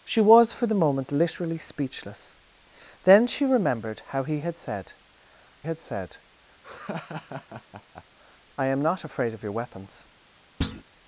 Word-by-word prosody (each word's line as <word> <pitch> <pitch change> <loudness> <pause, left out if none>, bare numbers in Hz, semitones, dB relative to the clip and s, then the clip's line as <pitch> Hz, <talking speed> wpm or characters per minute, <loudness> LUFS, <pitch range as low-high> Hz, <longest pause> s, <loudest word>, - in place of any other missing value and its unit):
She 225 - +2
was 225 +2 +8
for 240 - -1
the 220 - 0
moment 140 -8 +1
literally 165 +2 -1
speechless. 145 -3 -3 0.7
Then 200 +6 +8
she 280 +3 +1
remembered 125 - 0
how 135 0 -3
he 150 +1 -3
had 170 +1 -5
said 100 - -7 0.7
had 165 0 -5
said: 95 - -8 2.4
"I 135 - -1
am 135 +1 0
not 165 +4 0
afraid 125 -6 -3
of 110 - -13
your 105 -2 -6
weapons." 100 -4 -8
150 Hz, 125 wpm, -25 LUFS, 125-190 Hz, 2.4 s, was